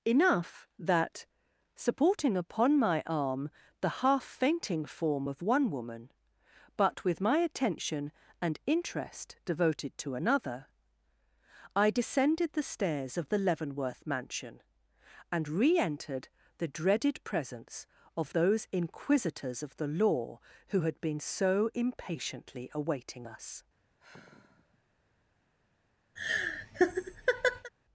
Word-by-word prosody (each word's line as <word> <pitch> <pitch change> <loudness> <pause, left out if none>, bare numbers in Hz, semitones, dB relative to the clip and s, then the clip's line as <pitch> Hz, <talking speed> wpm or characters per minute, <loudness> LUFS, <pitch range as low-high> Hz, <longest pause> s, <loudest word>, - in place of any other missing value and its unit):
Enough 235 - +4
that, 170 -2 +1 0.5
supporting 280 - +3
upon 230 - +3
my 175 - +3
arm 145 -2 -2 0.3
the - - -1
half 270 +1 +5
fainting 255 - 0
form 145 -3 -2
of 140 +4 -7
one 250 +5 +3
woman, 115 -3 -8 0.7
but - - +2
with 180 -1 +1
my 240 - +4
attention, 185 - -1 0.3
and 165 -3 -1
interest 330 +5 -2
devoted 160 -5 0
to 140 -3 -5
another, 135 - 0 1.1
I 210 +1 +6
descended 295 +7 +2
the 305 - +1
stairs 150 - -1
of 160 -5 -3
the 210 - +2
Leavenworth 150 -9 -2
mansion, 130 - -5 0.7
and 165 -3 -1
re 265 - +5
entered 145 - -2 0.3
the 170 - -3
dreaded 195 - +1
presence - - -4 0.3
of 160 -3 -3
those 190 +6 +3
inquisitors 170 - 0
of 135 - -10
the 150 - -2
law 190 +9 +1 0.3
who 195 -4 +1
had 160 0 -2
been 155 -2 -2
so 195 +8 +3
impatiently 175 - -5
awaiting 140 -5 -4
us. 115 -1 -6
170 Hz, 105 wpm, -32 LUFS, 145-240 Hz, 1.1 s, I